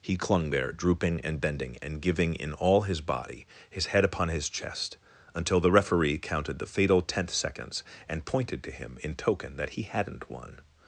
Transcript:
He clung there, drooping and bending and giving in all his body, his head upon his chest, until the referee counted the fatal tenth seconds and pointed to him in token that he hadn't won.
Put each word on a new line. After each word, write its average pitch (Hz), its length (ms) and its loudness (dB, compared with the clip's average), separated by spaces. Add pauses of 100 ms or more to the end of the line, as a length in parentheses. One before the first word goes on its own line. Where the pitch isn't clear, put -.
He - 160 0
clung 85 340 2
there, 65 220 0
drooping 85 500 2
and 78 200 -4
bending 67 420 -4
and 76 180 -6
giving 85 340 0
in 76 180 -6
all 95 300 4
his 92 180 -2
body, 64 460 -6 (220)
his 92 180 -4
head 101 180 4
upon 90 240 0
his 80 200 -2
chest, - 480 -8 (380)
until 85 260 4
the 90 100 8
referee 82 480 6
counted 71 400 -4
the - 80 -6
fatal 95 340 4
tenth 87 300 -4
seconds - 520 -6 (240)
and 78 180 -6
pointed - 380 -2
to - 80 -10
him 62 320 -12
in 76 120 -6
token 69 420 -2
that 71 140 -6
he 117 120 -6
hadn't - 480 -6
won. 60 300 -14 (260)